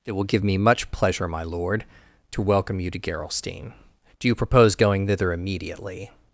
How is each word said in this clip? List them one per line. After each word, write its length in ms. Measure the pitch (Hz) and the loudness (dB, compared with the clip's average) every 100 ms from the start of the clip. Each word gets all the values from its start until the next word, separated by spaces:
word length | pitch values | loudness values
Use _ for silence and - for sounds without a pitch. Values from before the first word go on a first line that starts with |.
"It 80 | - | -6
will 100 | 98 | -4
give 220 | 101 110 | 0 0
me 140 | 101 95 | 2 2
much 320 | 107 123 - | 4 2 -2
pleasure, 360 | - 98 - 87 | -2 0 0 -6
my 160 | 80 | -6
lord, 400 | 82 85 90 110 - - _ _ _ | -6 -6 -4 -4 -6 -20 _ _ _
to 100 | - | -4
welcome 380 | 101 98 - 95 | 2 2 0 -4
you 100 | 90 | -4
to 80 | 90 | -6
Gerolstein. 760 | - 80 - - - 90 120 - - _ _ _ | -6 -6 -4 -6 -6 -10 -14 -18 -20 _ _ _
Do 100 | 127 | -2
you 60 | |
propose 420 | 113 123 127 113 - | 0 4 6 6 6
going 300 | 104 98 98 | 4 4 0
thither 260 | 98 92 | 0 0
immediately?" 800 | 85 95 92 85 82 95 92 98 _ _ | -2 -4 -6 -8 -10 -12 -12 -14 _ _